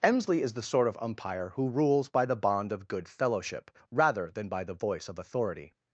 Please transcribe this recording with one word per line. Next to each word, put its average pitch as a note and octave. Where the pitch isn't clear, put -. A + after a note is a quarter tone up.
Emslie G3+
is B2
the A#2
sort B2
of G#2+
umpire F#2+
who C3
rules C#3+
by B2+
the B2+
bond G2+
of G2
good F#2
fellowship A2
rather B2+
than G#2+
by F#2
the F2
voice F#2
of F2
authority. F#2